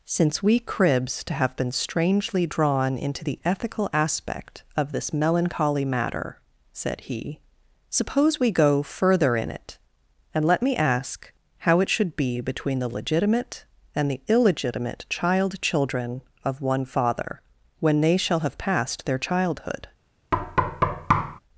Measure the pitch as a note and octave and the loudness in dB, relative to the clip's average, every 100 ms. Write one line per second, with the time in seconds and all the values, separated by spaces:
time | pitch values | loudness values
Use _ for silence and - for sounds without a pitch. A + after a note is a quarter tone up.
0 | - - D#3 - G3+ A#3+ - - F#3 B2+ | -6 2 2 2 2 2 0 2 4 4
1 | B2+ - - C#3+ C3 - B2 - - E3+ | 0 -8 -6 -2 -2 -2 -4 -4 -4 0
2 | E3+ G3+ - F#3+ E3 - D3+ C3+ C3 C3 | 2 2 0 -2 -2 0 2 2 0 -2
3 | C#3+ C#3 D3 - - F#3+ A3+ - G#3 D3+ | -4 -4 -6 -4 -2 -2 -4 -4 -2 0
4 | D#3 - - - - - _ - C#3+ B2+ | 0 -2 -6 -10 -12 -20 _ -4 -2 -4
5 | - D3 D#3 E3+ F3 - D3+ C#3+ C3+ B2+ | -2 0 2 2 0 0 0 2 0 0
6 | A2 - - - _ _ _ - B2 B2 | -2 -4 -8 -12 _ _ _ -8 -6 -6
7 | - A#2 - D3+ _ _ _ _ _ - | -6 -6 -6 -12 _ _ _ _ _ -4
8 | G#3 C#4 D4+ D4+ B3 E3+ D3 C#3+ D3+ - | 0 2 2 2 0 4 4 4 -2 0
9 | F#3 F#3 D3 A#2 A2+ - - - _ _ | 2 4 4 2 -2 -8 -14 -20 _ _
10 | _ _ _ D#3+ D#3 F3+ C4+ C4+ D3 B2 | _ _ _ 0 2 2 2 2 0 0
11 | C3+ - - _ _ _ E3+ E3+ F#3+ - | -4 -14 -18 _ _ _ 2 4 2 0
12 | F#3+ - C3 A#2+ C3 B2+ C#3 C3 B2 A#2 | -2 0 -2 -2 -4 -4 -4 -2 -2 -4
13 | - D#3 G#3 A#3 - - - _ _ - | -2 0 2 0 -2 -14 -18 _ _ -2
14 | C#3+ C3 - A#3 A3+ - B2+ A#2+ A#2+ - | -2 -2 2 4 4 2 -2 -2 -4 -6
15 | - - F3 F#3 F#3+ F#3+ - D3+ C#3 B2+ | -10 -4 0 2 0 -2 -2 0 0 -2
16 | A#2+ B2+ - _ C3+ C3+ C3 C3 C3 C#3 | -4 -8 -12 _ -6 -4 -2 -2 0 0
17 | B2 A2+ - - _ _ _ _ D#3+ D3+ | 2 0 -6 -10 _ _ _ _ 2 4
18 | D#3+ F3+ - E3 D3 - - E3+ A#2+ - | 4 2 2 0 -2 -4 -2 -2 -2 -6
19 | - C3+ - F3+ F#3 D3 - - - _ | -4 -2 0 0 0 -2 -6 -8 -10 _
20 | _ _ _ - - - - - - - | _ _ _ -4 -2 -2 -4 -2 -2 -2
21 | - - - - _ | -2 -2 -2 -12 _